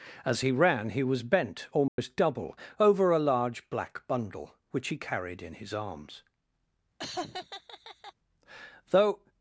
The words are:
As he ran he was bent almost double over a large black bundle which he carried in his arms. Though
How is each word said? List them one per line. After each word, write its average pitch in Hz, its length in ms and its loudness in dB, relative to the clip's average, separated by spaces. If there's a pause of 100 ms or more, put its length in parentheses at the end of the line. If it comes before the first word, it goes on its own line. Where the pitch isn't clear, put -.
(240)
As 127 160 0
he 131 100 2
ran 127 400 4
he 131 140 -2
was 127 180 0
bent 120 500 0
almost 139 440 0
double 120 400 0 (220)
over 196 320 6
a 165 80 4
large 123 500 0
black - 400 -6
bundle 101 480 -4 (140)
which 131 180 -4
he 151 120 -4
carried 90 440 -6
in 82 120 -12
his 101 200 -10
arms. 92 480 -8 (2750)
Though 202 320 4 (180)